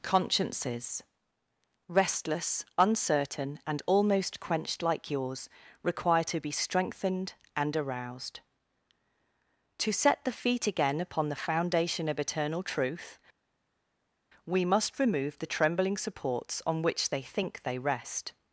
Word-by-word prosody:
Consciences, 140 -10 +1 0.8
restless, 175 -3 +1
uncertain, 150 -7 +2
and 150 -2 -2
almost 195 0 +3
quenched 165 0 -2
like 165 -2 -1
yours, 130 -2 -3 0.4
require 170 -1 +3
to 165 0 -2
be 150 - -6
strengthened 185 +3 -1 0.2
and 150 +1 0
aroused; 125 -3 -5 1.4
to 215 - +1
set 285 +7 +4
the 255 - +1
feet 245 -1 0
again 155 -5 +1
upon 155 -4 -1
the 145 -2 -4
foundation 165 0 +1
of 150 - -1
eternal 150 +3 -1
truth, 155 -3 -3 1.3
we 185 +2 +2
must 200 +7 +2
remove 150 - +1
the 160 - -5
trembling 180 +6 +2
supports 140 - -3
on 160 0 0
which 165 - +1
they 135 - -2
think 185 +9 -4
they 125 0 -3
rest. 130 -3 -3
165 Hz, 120 wpm, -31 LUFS, 145-185 Hz, 1.4 s, set